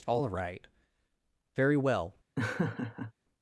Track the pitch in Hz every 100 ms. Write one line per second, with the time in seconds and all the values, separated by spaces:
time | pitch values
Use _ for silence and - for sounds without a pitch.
0 | - 120 135 92 87 90 - _ _ _
1 | _ _ _ _ _ - 135 147 135 107
2 | 85 - _ - 113 - 160 - 117 -
3 | 117 _ _ _